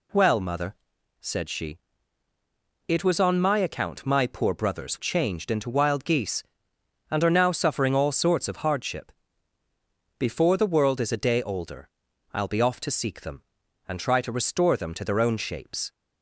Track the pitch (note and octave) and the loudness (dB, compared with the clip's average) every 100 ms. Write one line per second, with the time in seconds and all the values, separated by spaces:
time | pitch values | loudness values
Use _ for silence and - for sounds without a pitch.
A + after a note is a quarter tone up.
0 | _ G3 F#3 A#2 F#2 F2 F2 - _ _ | _ 4 4 4 0 -2 -4 -8 _ _
1 | _ _ - G2 D#2+ - D#2+ D#2+ _ _ | _ _ -6 -4 -4 -6 -8 -10 _ _
2 | _ _ _ _ _ _ _ _ - D#3+ | _ _ _ _ _ _ _ _ -2 0
3 | F#3 F3 F#3 F3+ F#3 G#3+ F#3 - F#2 C#2+ | 2 4 2 4 2 2 -2 -2 -6 -4
4 | C3+ C#3 B2 - G#2+ F2 G#2 F2 C2+ - | 0 0 0 0 -2 0 -2 -2 -8 -8
5 | - F3 B2 F2 - G#2+ B2 C3 D3 C#3+ | -4 -2 -2 -4 -4 -4 -2 0 0 0
6 | - D#3 G2+ - - _ _ _ _ _ | 0 -2 0 -8 -10 _ _ _ _ _
7 | _ D#3 E3 F3 F3+ F3 D#3+ - C3 C3+ | _ 0 4 4 2 2 0 2 2 2
8 | C#3+ - E3+ D#3+ - F#2+ D#3 C#3+ - - | 0 2 2 2 -2 -4 -2 -2 -4 -10
9 | - _ _ _ _ _ _ _ _ _ | -14 _ _ _ _ _ _ _ _ _
10 | _ _ A#2+ - E3 F#3 G#3 D#3+ C#3 C3 | _ _ -4 2 4 4 2 4 4 2
11 | A2+ A2 B2+ A#2+ - F#2+ E2 C2+ - _ | -2 0 0 0 -2 -6 -6 -12 -16 _
12 | _ _ _ - G2 G#2+ B2 B2+ - - | _ _ _ -6 -2 2 2 0 -6 -4
13 | A2 - - C#2 _ _ _ _ - F2+ | -6 -6 -12 -12 _ _ _ _ -10 -6
14 | - B2+ B2 A#2+ - - F3 C3 E2 E2 | 0 0 0 -4 -4 2 2 2 -2 -4
15 | G2 G#2 A#2 A2+ - D2+ - - - _ | -2 2 2 0 -4 -8 -8 -10 -10 _
16 | _ _ | _ _